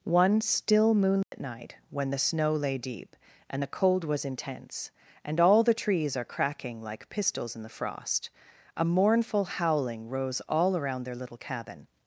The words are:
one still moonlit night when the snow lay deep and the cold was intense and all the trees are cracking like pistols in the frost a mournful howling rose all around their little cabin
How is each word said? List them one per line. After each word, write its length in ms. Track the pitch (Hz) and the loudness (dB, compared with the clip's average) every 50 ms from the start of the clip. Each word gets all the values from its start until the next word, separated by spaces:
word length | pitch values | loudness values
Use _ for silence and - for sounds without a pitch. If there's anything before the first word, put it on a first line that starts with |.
| _ | _
one 380 | - 170 175 180 190 208 220 | 2 4 4 6 6 4 2
still 540 | - - - - _ - 214 214 220 226 220 | 2 0 -4 -2 _ 4 4 6 6 4 4
moonlit 440 | 208 190 190 196 196 190 _ - - | 4 4 2 2 0 -2 _ -8 -8
night 360 | 143 131 117 117 - - - - _ _ | -8 -8 -8 -10 -14 -16 -18 -20 _ _
when 200 | 147 139 139 135 | -4 -2 -2 -2
the 60 | 139 | -2
snow 380 | 139 - - - 160 156 156 156 | -2 -2 0 0 0 2 2 0
lay 240 | 151 143 139 135 127 | 0 0 -2 -2 -2
deep 380 | 120 131 120 95 - - - _ _ - - _ _ _ | -4 -6 -8 -8 -10 -14 -18 _ _ -20 -20 _ _ _
and 120 | - 139 | -4 -4
the 60 | 143 | -4
cold 380 | - - - 196 185 185 190 170 | -4 -2 2 2 4 4 2 0
was 200 | 151 147 143 - | -2 -2 -2 -2
intense 680 | 139 131 - - 139 131 131 135 - - - - - _ _ _ - - - _ | -6 -6 -6 -8 -8 -10 -10 -12 -14 -12 -12 -12 -14 _ _ _ -20 -20 -12 _
and 160 | - 160 160 | -4 2 4
all 240 | 170 185 202 220 226 | 6 8 8 8 6
the 100 | 233 220 | 4 2
trees 420 | - - 214 196 170 156 143 135 | 2 0 0 0 0 0 0 -2
are 80 | 131 120 | -4 -6
cracking 580 | - - - 156 143 143 - - 123 117 113 | -6 -2 -2 -2 -2 -2 -6 -8 -8 -8 -8
like 280 | 110 110 110 - - _ | -8 -8 -10 -10 -12 _
pistols 460 | - 208 196 - - 139 123 117 - | -6 -2 -2 -2 -2 -2 -6 -6 -6
in 80 | 113 107 | -10 -10
the 40 | 110 | -10
frost 640 | - - 120 104 - - - - - - - - _ _ - - - - _ - _ | -8 -6 -6 -6 -6 -8 -8 -6 -6 -6 -6 -8 _ _ -20 -20 -20 -20 _ -14 _
a 80 | - 165 | -2 0
mournful 600 | 165 170 180 196 214 226 233 220 - - 208 196 | 2 4 4 4 4 4 2 2 2 0 0 0
howling 640 | - - - 175 165 156 151 131 123 117 110 113 113 | 0 -2 -2 0 2 2 2 0 -2 -4 -6 -8 -6
rose 320 | 131 135 135 131 127 - - - | -4 -4 -2 -2 -4 -6 -4 -2
all 280 | - 156 175 190 190 | 0 2 2 2 2
around 280 | 165 143 139 131 127 123 | 0 -2 -2 -4 -4 -4
their 120 | 127 123 | -6 -6
little 200 | 123 127 123 120 | -8 -8 -10 -12
cabin 520 | - - - 135 120 113 117 95 76 71 _ _ _ _ | -14 -8 -6 -6 -6 -6 -10 -14 -14 -16 _ _ _ _